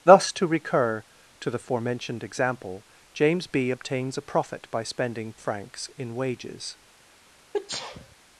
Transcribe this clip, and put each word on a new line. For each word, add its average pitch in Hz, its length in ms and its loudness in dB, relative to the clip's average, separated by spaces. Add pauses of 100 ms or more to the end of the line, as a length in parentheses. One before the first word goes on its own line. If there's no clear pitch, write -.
Thus, 175 300 10
to 190 140 0
recur 131 560 0 (360)
to - 100 -4
the 117 100 -4
forementioned 120 640 -4
example, 110 640 -4 (280)
James 160 340 2
B 127 240 0
obtains 131 480 -4
a 135 40 -6
profit - 480 -4
by 113 140 -4
spending 113 500 -6
francs - 640 -8
in 117 160 -8
wages. - 640 -6 (1600)